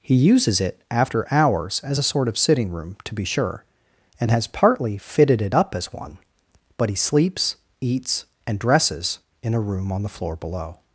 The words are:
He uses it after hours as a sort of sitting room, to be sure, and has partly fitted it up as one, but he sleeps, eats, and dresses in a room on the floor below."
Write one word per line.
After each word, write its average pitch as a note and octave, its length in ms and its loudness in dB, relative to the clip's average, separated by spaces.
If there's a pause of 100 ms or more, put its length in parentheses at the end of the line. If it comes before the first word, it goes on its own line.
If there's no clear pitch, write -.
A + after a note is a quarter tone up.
He - 140 2
uses C#3 440 4
it F#2+ 200 -2 (100)
after A#2 420 0
hours G#2+ 520 0
as C#3 160 -4
a D3 40 -2
sort C3+ 260 0
of G#2+ 100 -4
sitting C#3 320 2
room, E2+ 340 -8
to - 100 -10
be G#2 100 -4
sure, G2+ 400 -4 (560)
and A2+ 120 0
has A2+ 160 2
partly C3 500 2
fitted C3+ 440 2
it G2 140 -2
up E3+ 200 0
as - 180 -6
one, D2+ 260 -14 (580)
but A2+ 140 0
he G2+ 40 -4
sleeps, - 600 0 (240)
eats, B2+ 460 -4 (200)
and A2 120 -4
dresses A#2 600 0 (240)
in A2+ 120 -2
a A#2 60 0
room G2 300 -4
on F#2+ 120 -4
the G#2 60 -4
floor E2 280 -6
below." E2+ 400 -8 (180)